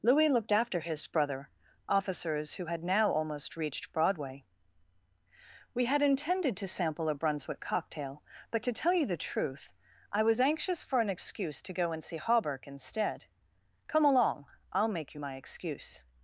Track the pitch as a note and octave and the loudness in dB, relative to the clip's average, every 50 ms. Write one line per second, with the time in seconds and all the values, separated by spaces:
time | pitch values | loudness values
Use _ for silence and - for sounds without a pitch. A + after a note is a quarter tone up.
0 | - A3+ C4+ D4+ D#4 D#4 C#4 A#3 G#3+ - G#3 G#3+ A#3+ - - E3+ D3 E3+ D#3+ D3+ | 4 6 6 6 6 6 4 2 2 2 2 2 2 0 -4 -4 -2 -2 -4 -4
1 | - - - E3 D3 C#3 C#3 C3+ C#3 _ _ _ _ _ _ _ _ - G3 G3 | -4 0 2 2 2 2 0 -6 -6 _ _ _ _ _ _ _ _ 0 0 0
2 | - - F3+ - - E3+ D#3 D3+ D3+ D3+ - - F3 E3 E3+ E3 E3 F3 F#3 G#3+ | 2 0 -2 0 0 -2 -2 -2 -2 -2 -4 -4 -4 -4 -4 -4 -2 0 0 2
3 | A3 G3 D3 D#3 D#3 D#3 D3+ D3 - - - E3 D#3 D3+ - - - - - D#3+ | 2 2 2 0 0 -2 -4 -4 -6 -6 -4 -4 -4 -4 -4 -6 -10 -6 -2 0
4 | D#3 F#3 G3 D#3+ C#3+ C3 C3 C#3 _ _ _ _ _ _ _ _ _ _ _ _ | 2 2 0 -2 -6 -8 -8 -12 _ _ _ _ _ _ _ _ _ _ _ _
5 | _ _ _ _ _ _ _ - - - - - - _ _ A#3 B3 A#3 C#4 C#4+ | _ _ _ _ _ _ _ -20 -20 -20 -20 -20 -20 _ _ -2 0 2 2 4
6 | D4 C#4+ C#4 C4+ - D#4 F#4 F#4+ F4+ C4+ G3 - G3+ F#3 - - F3 D#3+ D#3 - | 4 4 4 2 2 0 0 2 2 0 0 0 -2 -2 0 0 0 0 0 0
7 | D#3+ D#3 D3+ C#3+ - D#3 D3+ D3 - - C#3 _ - - - F3 - _ - D#3 | 0 -2 0 0 0 0 0 0 -4 -6 -8 _ -4 -2 -2 -2 -2 _ -8 -6
8 | C#3+ C3+ C#3 - _ _ - - - _ - A3 - B3 A3+ - - E4+ F#4 F4+ | -6 -6 -8 -10 _ _ -20 -20 -10 _ -4 -2 -2 0 -2 0 0 2 2 2
9 | D4+ G#3 F3+ - - - - A3+ F3 C3+ C3+ - - - _ _ _ _ _ _ | 2 0 -2 -4 -4 -4 -2 -2 -2 -2 -4 -8 -14 -18 _ _ _ _ _ _
10 | _ _ - G#3+ A3 A3+ A3+ A3+ B3+ C#4+ D#4+ D#4 - - F4+ - - - C4+ B3 | _ _ -2 2 4 4 4 4 4 2 2 0 0 -2 -2 -4 -2 0 2 2
11 | A3+ G#3 F#3 - - - - - G3 D#3 D3 - - - E3+ F#3 F3 E3 E3 D#3+ | 2 2 0 -2 -2 -4 -2 -4 -4 -4 -4 -6 -8 -6 -2 -2 -2 0 -2 -4
12 | D#3 - E3+ D#3 - - A#3+ A#3 F3+ D3+ C#3 C3+ - C#3+ C#3 C3+ - - - A3 | -4 -6 -6 -4 0 2 2 4 4 0 -4 -4 -8 -10 -10 -10 -10 -6 -2 -2
13 | G#3+ D#3+ C3 D3+ - _ _ _ _ _ _ _ _ _ _ _ _ - - D#4 | -2 -2 -2 -6 -12 _ _ _ _ _ _ _ _ _ _ _ _ 0 2 4
14 | D4+ C#4+ C4+ B3 A3 D#3 A#2+ - C#3+ - - - _ _ - F#3+ G#3+ A3+ G3+ E3+ | 4 6 6 6 4 4 2 -2 -8 -20 -20 -20 _ _ 0 0 0 2 0 -4
15 | D3+ - - D3+ D3 C#3 C3+ C3+ - - - - - E3 C#3+ C#3+ - - - - | -6 -6 -8 -8 -6 -6 -6 -8 -6 -6 -6 -4 -4 -4 -4 -4 -6 -8 -8 -10
16 | - _ _ _ | -12 _ _ _